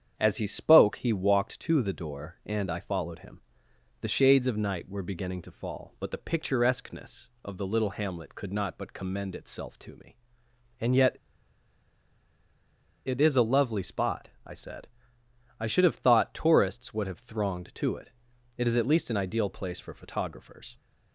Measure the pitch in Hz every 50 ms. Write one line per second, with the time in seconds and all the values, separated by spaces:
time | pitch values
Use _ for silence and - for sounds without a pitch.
0 | _ _ _ _ 107 110 107 - 110 98 - - - - 160 156 113 107 - -
1 | - 120 110 95 92 101 101 98 98 - - - - - 165 147 113 98 85 -
2 | 90 76 69 71 73 78 - _ _ - 107 107 98 90 85 90 - _ 101 95
3 | 82 85 82 - - - - 87 _ _ _ _ _ _ _ _ _ _ _ _
4 | - 107 - - 135 135 139 135 123 131 110 104 104 101 98 87 - - 98 101
5 | 90 90 95 85 98 90 92 90 - 90 - _ - 90 78 80 82 - - _
6 | - - - - _ - - 156 - - 135 120 120 123 131 - - - - 76
7 | - - - - - _ _ _ - 101 98 90 101 95 104 113 110 101 - -
8 | 104 98 90 85 78 - - - - 95 98 104 101 92 - - 98 - _ -
9 | 95 92 95 101 101 98 87 - - - - - 76 64 - _ - - 73 -
10 | - - - _ _ _ _ _ _ _ _ _ _ _ _ _ 113 120 127 131
11 | 131 127 - - _ _ _ _ _ _ _ _ _ _ _ _ _ _ _ _
12 | _ _ _ _ _ _ _ _ _ _ _ _ _ _ _ _ _ _ _ _
13 | _ 135 127 135 151 156 131 131 113 110 127 139 139 117 110 101 92 - - -
14 | 117 117 85 - - - _ - - - 90 - - - - - - - _ _
15 | _ _ _ _ _ _ _ _ _ _ _ _ 113 110 - - 185 165 - -
16 | - 131 120 113 101 - _ - - 165 165 127 101 95 - - - - - 107
17 | 101 95 90 - - - 107 110 107 98 90 87 90 - _ - - 131 92 -
18 | - - _ _ _ _ _ _ _ _ _ - 123 120 117 120 107 123 151 170
19 | - - 117 101 98 92 92 113 107 95 - - 101 92 85 - - - 78 -
20 | - - - - 95 87 78 - - - - - - - - _ _ _ _ _
21 | _ _